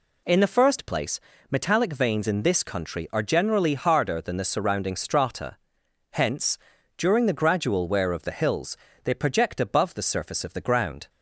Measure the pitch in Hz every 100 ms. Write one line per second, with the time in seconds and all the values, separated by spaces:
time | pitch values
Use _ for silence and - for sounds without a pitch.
0 | _ _ - 175 196 - 269 269 - 80
1 | 73 - _ _ _ 135 - 214 220 127
2 | 123 107 104 104 135 180 - 92 80 -
3 | 82 110 104 160 208 214 170 139 175 156
4 | 101 82 85 90 95 113 101 98 95 90
5 | - 147 131 - 65 - _ _ _ _
6 | _ - 123 135 - - _ _ _ -
7 | 175 220 233 147 156 180 139 98 87 98
8 | 92 85 - - 151 90 67 - _ _
9 | - 123 143 170 233 - 117 147 175 -
10 | - 90 - - 90 92 101 123 92 69
11 | - _